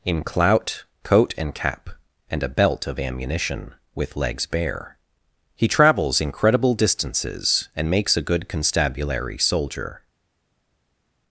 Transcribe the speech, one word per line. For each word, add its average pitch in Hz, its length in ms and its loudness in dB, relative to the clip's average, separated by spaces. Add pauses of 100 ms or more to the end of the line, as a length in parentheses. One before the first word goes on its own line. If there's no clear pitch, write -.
In 82 200 0
clout, - 600 2 (200)
coat - 340 4
and 76 160 -4
cap, - 380 -6 (400)
and 76 100 -2
a 67 80 -2
belt 76 380 2
of 67 120 -4
ammunition, 64 720 -4 (200)
with - 240 -4
legs 62 300 -4
bare, 60 500 -4 (580)
he 113 120 2
travels 110 520 4
incredible 110 540 2
distances 62 1000 -2
and 78 120 -2
makes 98 300 2
a 87 40 0
good 85 280 -2
constabulary 69 880 -2
soldier. - 640 -2 (1300)